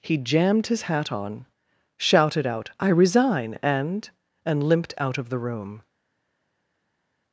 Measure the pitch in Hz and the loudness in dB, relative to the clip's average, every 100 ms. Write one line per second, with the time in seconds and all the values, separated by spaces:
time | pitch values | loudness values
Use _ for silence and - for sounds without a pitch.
0 | - 156 120 156 185 214 214 233 - 156 | -2 -4 0 2 4 2 0 -4 -2 -4
1 | 151 110 101 113 127 _ _ _ _ _ | -4 -6 -6 -10 -16 _ _ _ _ _
2 | - 180 156 156 135 113 - - 196 170 | 4 4 4 0 -4 -6 -10 -4 2 4
3 | 185 226 262 165 113 - 143 135 147 202 | 6 4 2 0 -4 -4 -2 0 -2 -6
4 | - _ _ _ 165 151 147 165 165 - | -10 _ _ _ -2 0 2 2 0 -4
5 | 135 127 120 127 120 117 101 107 _ _ | -4 -4 -6 -6 -4 -6 -10 -14 _ _
6 | _ _ _ _ _ _ _ _ _ _ | _ _ _ _ _ _ _ _ _ _
7 | _ _ _ | _ _ _